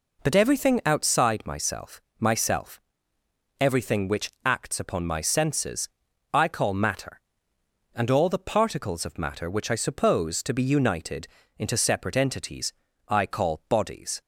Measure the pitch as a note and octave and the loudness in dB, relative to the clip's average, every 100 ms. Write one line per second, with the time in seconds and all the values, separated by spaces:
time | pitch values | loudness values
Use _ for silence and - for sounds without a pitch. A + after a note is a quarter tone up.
0 | _ _ C#3+ F#3+ A3+ C#4+ C4+ B3 D3+ D3+ | _ _ 4 4 6 4 4 2 2 2
1 | - - A#2+ A2 - D2 - G#1+ - - | 2 2 2 2 -4 -4 -4 -4 -12 -20
2 | _ _ A2 A2+ - F2+ - - _ _ | _ _ 0 2 0 0 -2 -20 _ _
3 | _ _ _ _ _ _ C#3 B2+ - G#2+ | _ _ _ _ _ _ 2 2 2 0
4 | F#2+ G#2+ - _ C3 A#2+ - - - F#2 | 0 -2 -4 _ -2 -2 -4 -8 -4 -4
5 | E2+ D#2+ E2 - D#3+ - - - - _ | -2 -2 0 0 0 -2 -6 -8 -10 _
6 | _ _ _ C#3 E3 - A#2 F#2+ G#2+ F#2+ | _ _ _ 0 0 0 -2 2 0 -2
7 | - - _ _ _ _ _ _ _ - | -12 -18 _ _ _ _ _ _ _ -4
8 | A#2 C3+ F3+ F#3 - G#3+ A3 D3 G#2+ E2+ | 2 2 2 -2 -2 0 0 -2 -6 -6
9 | E2+ - D2+ - E2+ G#2 - A#2 - - | -6 -4 -6 -4 -4 -4 -2 -2 -2 0
10 | A3+ C3 D#2+ E2 - B2+ C3 D3 B2 E2+ | 2 2 0 -4 -4 -2 2 2 2 0
11 | - D2+ - _ _ - G#2+ A2+ - G#2 | -6 -10 -10 _ _ -8 -4 0 0 0
12 | F#2+ B2+ C3+ F#2+ - C2+ - _ _ _ | 0 0 0 -2 -10 -8 -8 _ _ _
13 | - G#2 F#2+ - F2+ D#2+ _ A2 F#2+ - | 0 0 0 0 -2 -2 _ 0 0 -8
14 | - - | -10 -10